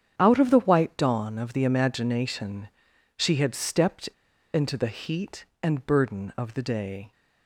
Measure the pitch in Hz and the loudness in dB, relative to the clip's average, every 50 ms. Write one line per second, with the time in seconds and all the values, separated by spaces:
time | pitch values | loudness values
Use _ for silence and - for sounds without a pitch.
0 | _ _ _ - 185 208 247 247 285 247 269 247 - 190 180 165 165 - _ - | _ _ _ 4 4 6 6 6 6 6 6 4 6 6 4 4 4 0 _ 0
1 | 156 131 120 113 107 110 110 110 120 120 - 135 131 127 131 127 131 131 123 - | 0 2 2 0 -2 -4 -6 -6 -6 -4 -2 0 2 2 2 2 2 0 0 -2
2 | 117 120 123 120 127 123 - - 110 98 101 101 107 - _ _ _ _ _ _ | -2 -2 -2 -2 -2 -4 -6 -8 -8 -8 -8 -10 -12 -14 _ _ _ _ _ _
3 | _ _ _ - - - 165 131 147 135 - - - - - - 165 190 - - | _ _ _ -4 0 0 2 2 0 -2 -2 -4 -8 -2 0 2 2 2 0 -6
4 | - - _ _ _ _ _ _ _ _ - 160 147 131 139 117 120 113 110 - | -14 -14 _ _ _ _ _ _ _ _ -2 -2 -2 -2 -2 -4 -4 -6 -6 -10
5 | - - 160 170 202 - - - - _ _ _ - 165 156 135 - - 147 143 | -8 -6 -6 -6 -6 -8 -12 -20 -20 _ _ _ -2 -2 -2 -2 -2 0 2 2
6 | 135 120 107 98 98 95 - - 123 113 - 135 123 - 117 107 101 98 98 101 | 2 0 -2 -8 -10 -8 -8 -8 -8 -6 -6 -8 -4 -4 -4 -4 -4 -6 -10 -12
7 | 104 107 _ _ _ _ _ _ _ | -14 -18 _ _ _ _ _ _ _